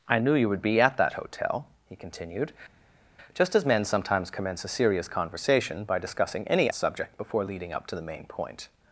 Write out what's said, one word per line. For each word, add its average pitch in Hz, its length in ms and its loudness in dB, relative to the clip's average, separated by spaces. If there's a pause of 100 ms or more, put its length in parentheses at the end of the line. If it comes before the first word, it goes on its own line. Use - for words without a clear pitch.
"I 117 120 6
knew 131 140 4
you 123 160 4
would 95 140 0
be 110 180 4
at 135 160 4
that 90 160 2
hotel," - 540 -4 (200)
he 95 80 -16
continued, 92 580 -8 (800)
just - 220 2
as 196 100 6
men 110 200 4
sometimes 98 440 0
commence 92 340 -6
a 95 60 -8
serious 101 400 2
conversation 98 720 0
by 92 160 -2
discussing 95 480 -4
any 170 260 2
subject - 440 -4
before 104 280 -2
leading 90 300 -6
up - 140 -8
to - 80 -8
the 82 80 -6
main 80 240 -10
point. - 420 -10 (220)